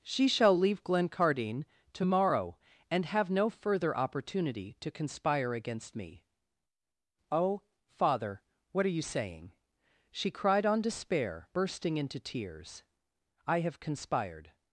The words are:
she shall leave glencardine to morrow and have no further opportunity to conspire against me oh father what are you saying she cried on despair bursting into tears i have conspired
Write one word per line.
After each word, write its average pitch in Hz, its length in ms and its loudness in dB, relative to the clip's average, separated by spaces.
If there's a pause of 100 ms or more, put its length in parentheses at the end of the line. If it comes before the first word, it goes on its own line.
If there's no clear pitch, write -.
she - 240 2
shall 208 300 6
leave 190 260 2
glencardine 156 800 0 (300)
to 190 120 -2
morrow 180 520 2 (320)
and 180 180 0
have 202 220 0
no 190 200 2
further 185 480 0
opportunity 131 840 -2
to 156 140 -6
conspire 143 640 -2
against 113 420 -8
me 90 260 -12 (1080)
oh 185 300 0 (240)
father 117 560 0 (280)
what 190 140 0
are 196 60 2
you 160 120 -2
saying 92 500 -6 (580)
she - 200 -4
cried 202 340 2
on 214 160 2
despair 131 720 -2
bursting 180 440 -2
into 143 240 -4
tears 85 640 -10 (600)
i 170 140 2
have 165 200 -4
conspired 101 720 -4 (200)